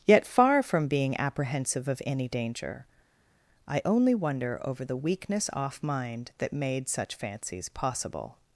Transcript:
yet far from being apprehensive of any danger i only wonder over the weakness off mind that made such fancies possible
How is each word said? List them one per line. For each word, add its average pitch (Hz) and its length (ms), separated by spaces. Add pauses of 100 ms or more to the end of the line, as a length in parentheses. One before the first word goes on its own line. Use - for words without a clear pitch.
yet 208 180
far 269 380
from 160 240
being 135 320
apprehensive 135 680
of 135 180
any 131 220
danger 117 580 (800)
i 147 180
only 247 300
wonder 135 480
over 135 220
the 131 100
weakness 185 580
off 139 300
mind 123 540
that - 160
made 131 340
such - 280
fancies 101 540
possible 82 680 (180)